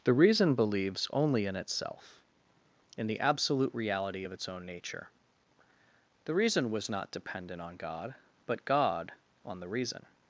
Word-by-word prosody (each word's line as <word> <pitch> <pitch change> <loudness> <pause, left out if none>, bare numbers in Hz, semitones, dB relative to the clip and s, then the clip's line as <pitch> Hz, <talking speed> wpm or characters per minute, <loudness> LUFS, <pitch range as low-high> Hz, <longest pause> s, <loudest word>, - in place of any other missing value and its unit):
the 125 - +6
reason 190 - +7
believes 100 -5 +1
only 135 -7 +3
in 95 -1 -3
itself, 90 - -5 0.8
in 110 - -3
the 110 -1 -2
absolute 140 -2 +3
reality 95 -4 -2
of 95 - -8
its 95 - -7
own 90 -1 -9
nature. 90 -1 -9 1.2
The 155 - -2
reason 195 - +3
was 110 -2 -3
not - - -5
dependent 90 -2 -9
on 85 +1 -12
God, - - -8 0.3
but - - -4
God - - +2 0.3
on 90 - -9
the 90 - -11
reason. 120 +3 -3
105 Hz, 150 wpm, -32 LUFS, 95-135 Hz, 1.2 s, reason